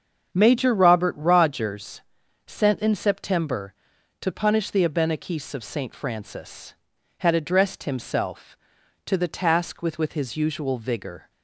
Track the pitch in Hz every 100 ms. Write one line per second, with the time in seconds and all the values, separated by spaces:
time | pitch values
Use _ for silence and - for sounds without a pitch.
0 | _ _ _ 175 220 254 254 208 180 175
1 | 180 151 156 180 156 135 110 101 - -
2 | _ _ _ _ - - 208 208 220 214
3 | 208 196 - 180 156 117 98 _ _ _
4 | _ _ 185 - 214 220 208 202 170 147
5 | 160 156 - 160 - 131 - 151 131 -
6 | 139 110 - - 78 - - _ _ _
7 | _ _ 175 165 147 185 196 - - 131
8 | - 131 98 87 - _ _ _ _ _
9 | - 180 170 - 180 165 170 - 170 -
10 | 156 156 131 156 156 151 139 127 113 117
11 | 98 85 _ _